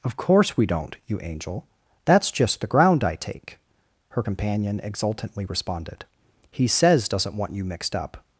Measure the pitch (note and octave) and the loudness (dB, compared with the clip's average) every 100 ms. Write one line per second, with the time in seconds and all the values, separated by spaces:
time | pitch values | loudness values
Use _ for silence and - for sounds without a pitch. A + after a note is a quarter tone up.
0 | B2 - - F#3+ G3 - F#2+ E2 D2+ - | -4 -4 4 4 4 2 0 0 -4 -14
1 | - G#2+ E2+ D#2 - G2 - _ _ _ | -8 -8 -6 -8 -8 -8 -10 _ _ _
2 | - F#3+ - - A#2+ - G#2+ C3+ F#3 D#3+ | 4 4 4 0 0 0 0 4 6 4
3 | G2 D#2 - - - - _ _ _ _ | 0 -4 -10 -12 -16 -20 _ _ _ _
4 | _ - G#2+ F#2+ G#2 G#2 G2+ G2+ G#2 G#2 | _ -4 -2 -2 -2 0 -2 -4 -6 -4
5 | G#2+ G#2+ A#2 - F#2+ F#2+ - E2+ D#2 - | -4 -2 -8 -8 -6 -6 -6 -8 -8 -14
6 | - _ _ _ _ - B2 - E3+ D#3 | -18 _ _ _ _ -2 0 4 6 4
7 | G2+ G2 - G#2 G2+ G2 F#2+ F2 - F#2+ | 2 -2 -2 -4 -6 -4 -6 -6 -6 -6
8 | D#2 - _ | -8 -12 _